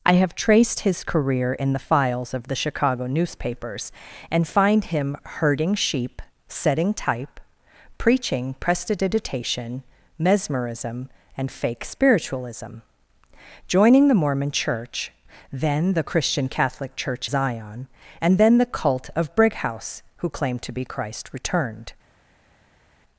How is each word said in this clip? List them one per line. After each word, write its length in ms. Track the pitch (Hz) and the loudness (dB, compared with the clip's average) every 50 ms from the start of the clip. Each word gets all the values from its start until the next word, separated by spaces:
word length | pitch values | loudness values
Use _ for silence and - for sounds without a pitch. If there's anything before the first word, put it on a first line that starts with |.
| _ | _
I 80 | 180 180 | 4 6
have 220 | 180 185 175 - | 6 4 2 0
traced 460 | - - - 214 220 240 - - - | -2 4 6 6 6 6 4 0 -2
his 220 | - 202 175 - - | 0 -2 -2 -2 -4
career 500 | - - 160 139 135 131 127 127 123 131 | -2 0 0 2 2 0 0 0 -2 -2
in 200 | - 139 139 135 | 0 0 0 0
the 120 | 135 - | -2 0
files 480 | - 160 143 135 127 123 123 127 - - | 2 2 4 4 2 -2 -4 -6 -6 -6
of 140 | 127 117 | -8 -6
the 80 | - 135 | -6 -6
Chicago 500 | - - 151 - - 147 139 127 120 127 | -4 -4 -4 -2 0 0 0 0 -2 -4
newspapers, 880 | 127 131 160 175 165 - _ - 127 120 - - 120 101 110 - - - - - - - - - - | -2 0 0 0 -2 -4 _ -6 -6 -6 -6 -8 -10 -8 -10 -12 -12 -16 -18 -20 -20 -20 -20 -8 -2
and 160 | - 170 165 | 0 0 0
find 380 | - - 208 196 202 214 220 202 | 2 2 4 4 6 4 2 2
him 300 | - 170 151 139 139 143 - _ | 0 -2 -2 -2 -2 -6 -8 _
herding 500 | - - - 165 147 143 135 156 180 208 | -16 -4 0 2 2 2 2 0 -2 0
sheep, 460 | - - - - 131 120 127 _ - - - _ _ _ | -2 -2 -2 -2 -2 -4 -4 _ -14 -16 -16 _ _ _
setting 460 | _ - - - 160 139 143 170 196 214 | _ -14 -2 0 0 2 2 0 0 -2
type, 460 | - - - 120 117 135 - _ - - _ _ _ _ _ _ - - - - | -2 -2 -2 -2 -4 -6 -12 _ -20 -20 _ _ _ _ _ _ -20 -20 -20 -14
preaching 580 | _ - - 254 254 - - - 123 123 131 135 - | _ 2 2 2 4 0 -2 -4 -2 -2 -6 -6 -4
prestidigitation, 1200 | - - 180 - - - 208 180 196 185 196 220 _ - - 123 117 - - 127 120 117 123 131 - - _ _ _ _ _ | -2 -2 -2 -2 -2 -4 -2 0 0 0 0 -2 _ -4 -8 -6 -4 -4 -6 -6 -6 -6 -8 -8 -10 -14 _ _ _ _ _
mesmerism, 920 | - 156 180 202 196 - - 143 127 123 120 117 - - 117 117 123 131 - - _ _ _ - | -2 2 2 2 2 0 -2 -2 -2 -2 -4 -6 -6 -8 -8 -6 -8 -10 -12 -16 _ _ _ -6
and 140 | - 135 131 | -6 -6 -6
fake 340 | - - - 123 120 _ - | -4 -4 -4 -4 -4 _ -10
spiritualism, 920 | - - _ 269 277 233 165 - - - 127 127 123 117 - 117 110 117 113 _ _ _ _ _ _ _ _ _ _ - - - - - - - | -14 -2 _ 4 4 4 4 2 -4 -6 -6 -8 -10 -10 -12 -12 -14 -14 -16 _ _ _ _ _ _ _ _ _ _ -20 -20 -20 -20 -20 -20 -8
joining 400 | - - 185 208 233 254 269 285 | 0 4 6 8 8 8 8 8
the 80 | 285 262 | 6 6
Mormon 360 | 185 151 143 139 139 139 143 | 4 4 2 0 0 -2 -2
Church, 640 | 143 - - - 127 113 120 - - - - - _ _ _ - - - - _ - | -4 -2 -2 -2 -2 -4 -6 -8 -10 -10 -10 -10 _ _ _ -20 -20 -20 -16 _ -6
then 400 | 131 147 151 143 151 165 185 190 | -4 -2 0 0 0 0 0 0
the 100 | 165 147 | 0 -2
"Christian 440 | - - 165 - - - 151 135 | 0 -2 -2 0 0 -2 -2 -2
Catholic 480 | 131 - - 143 127 - - 139 131 _ | -2 0 0 -2 -2 -2 -8 -12 -10 _
Church 340 | - - 139 123 - - | -8 -6 -6 -6 -6 -4
Zion", 640 | - 143 139 135 131 120 113 107 107 107 120 131 _ _ _ - - - - | -2 -2 0 0 -2 -4 -6 -10 -12 -12 -12 -14 _ _ _ -20 -20 -10 -2
and 160 | - 170 190 | 2 2 6
then 220 | 185 214 226 233 240 | 6 6 6 6 4
the 80 | 247 | 4
cult 420 | 240 - - - 151 131 131 - - - | 0 -2 -2 0 0 0 0 -4 -6 -4
of 200 | 160 170 - _ | -4 -4 0 _
Brighouse, 680 | - 220 226 - - - 123 113 107 - - - - _ - _ | 4 4 4 2 -2 -6 -6 -6 -8 -12 -14 -14 -14 _ -20 _
who 120 | _ - 165 | _ -6 -6
claimed 320 | - - 147 131 123 120 | -4 -2 -2 -2 -2 -4
to 120 | - - 117 | -6 -8 -6
be 120 | 127 127 | -8 -8
Christ 480 | - - - 117 107 110 - - - - | -6 -6 -6 -6 -6 -8 -12 -14 -12 -14
returned. 600 | 131 - - - 175 143 117 110 110 113 - - _ _ _ _ _ _ _ _ _ _ _ _ _ _ _ _ _ _ _ _ _ _ _ _ | -8 -4 -2 0 0 0 -2 -8 -12 -14 -16 -18 _ _ _ _ _ _ _ _ _ _ _ _ _ _ _ _ _ _ _ _ _ _ _ _